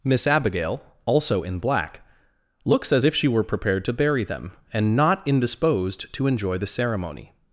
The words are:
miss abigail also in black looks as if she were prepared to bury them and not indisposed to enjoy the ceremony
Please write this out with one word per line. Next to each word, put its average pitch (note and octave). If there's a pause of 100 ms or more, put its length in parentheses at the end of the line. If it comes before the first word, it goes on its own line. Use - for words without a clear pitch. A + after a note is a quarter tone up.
miss C3
abigail A2 (220)
also A#2
in F#2
black G#2+ (640)
looks -
as C3
if D3+
she -
were A2+
prepared G2
to B2
bury D3
them D2+ (200)
and G#2+
not D#3+
indisposed B2
to C3
enjoy G2+
the G2
ceremony F#2 (200)